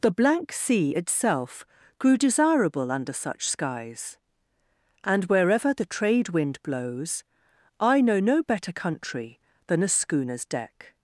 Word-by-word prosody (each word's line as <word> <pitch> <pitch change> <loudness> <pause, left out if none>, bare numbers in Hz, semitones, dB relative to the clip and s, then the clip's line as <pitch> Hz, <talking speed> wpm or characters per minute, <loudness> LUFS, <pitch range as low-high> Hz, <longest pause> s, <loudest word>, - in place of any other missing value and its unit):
The 235 - +5
blank 290 - +2
sea 195 - +1
itself 145 -5 -1 0.3
grew 265 0 +5
desirable 255 - +2
under 130 -1 -4
such - - -5
skies; 115 -4 -5 0.9
and 195 0 +1
wherever 205 +9 +3
the 225 - -3
trade 225 +1 0
wind 150 -5 -1
blows, 130 +2 -5 0.6
I 260 +5 +5
know 225 -6 +4
no 250 +11 +3
better 220 - -3
country 125 -9 -7 0.3
than 170 0 +1
a 195 - 0
schooner's 130 -8 0
deck. - - -9
185 Hz, 130 wpm, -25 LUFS, -, 0.9 s, The